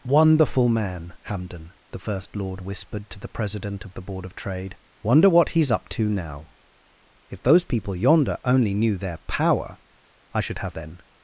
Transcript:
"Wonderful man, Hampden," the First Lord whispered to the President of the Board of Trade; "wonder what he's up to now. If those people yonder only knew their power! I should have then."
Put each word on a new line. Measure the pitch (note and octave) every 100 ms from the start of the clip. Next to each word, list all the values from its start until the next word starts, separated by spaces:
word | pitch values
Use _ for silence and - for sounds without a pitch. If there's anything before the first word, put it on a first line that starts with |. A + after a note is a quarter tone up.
"Wonderful | A#2 C#3+ D#3 D#3 D3 C3 B2
man, | A2+ G2+ F2+ E2+ -
Hampden," | - G2+ F2+ F2 D#2+ _ _
the | F#2+
First | - G2 -
Lord | G#2 G2 F#2
whispered | F#2 F#2+ - G#2+ G2+
to | -
the | G2
President | - G#2 G#2 G2+ G2
of | F#2+
the | F#2+
Board | F#2 F#2+
of | F#2
Trade; | - G2+ F#2 F#2+ - _ _
"wonder | A2 C3+ F#3
what | E3+ D#3+
he's | E3 C#3
up | G#2 -
to | - G#2+
now. | G2+ E2 C#2+ D#2 _ _ _ _ _ _ _ _
If | -
those | B2 E3+
people | - A#2 G2+
yonder | F2+ A#2 E3 A#2 F2
only | B2 C3 A2
knew | G2 A2+ F#2+
their | F#2+ E2 -
power! | - E3 A2+ - F#2 _ _ _ _ _
I | A2
should | - F#2
have | F#2+
then." | E2+ D#2 F2 _ _